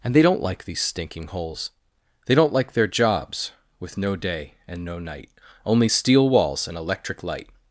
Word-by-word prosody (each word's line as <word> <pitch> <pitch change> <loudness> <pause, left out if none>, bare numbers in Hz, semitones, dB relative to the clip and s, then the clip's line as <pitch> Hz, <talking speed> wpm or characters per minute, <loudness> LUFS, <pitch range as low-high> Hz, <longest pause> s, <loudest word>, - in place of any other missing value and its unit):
And 120 - -3
they 155 - +10
don't 175 +3 +4
like 95 0 -5
these - - -4
stinking 80 -1 -4
holes! 80 -2 -7 0.5
They 125 - +4
don't 155 -1 +5
like 130 +1 0
their 115 -2 +3
jobs, - - 0 0.3
with - - -12
no 100 0 -2
day 85 -8 -6
and 85 0 -10
no 85 0 -9
night, 80 -5 -12 0.4
only 115 +2 +4
steel 135 +4 +5
walls 130 - +2
and 85 - -10
electric 80 0 -6
light! - - -8
100 Hz, 185 wpm, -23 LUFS, 85-130 Hz, 0.5 s, they